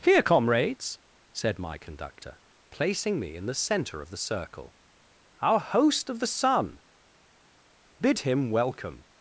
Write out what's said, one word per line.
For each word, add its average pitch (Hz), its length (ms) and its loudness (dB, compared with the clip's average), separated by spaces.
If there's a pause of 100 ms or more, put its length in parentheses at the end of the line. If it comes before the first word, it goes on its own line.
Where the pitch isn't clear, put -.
'Here 359 220 6
comrades,' 127 760 2 (340)
said - 280 -4
my 80 180 -8
conductor, 76 640 -14 (300)
placing 190 500 -2
me 80 160 -8
in 92 120 -8
the 135 120 -4
centre 151 420 -4
of 73 100 -14
the 95 120 -10
circle. 80 520 -8 (680)
'Our 226 180 2
host 277 520 2
of 226 80 -6
the 240 80 -2
Sun! 196 540 0 (1200)
Bid 254 200 2
him 131 300 0
welcome! 107 560 -2 (140)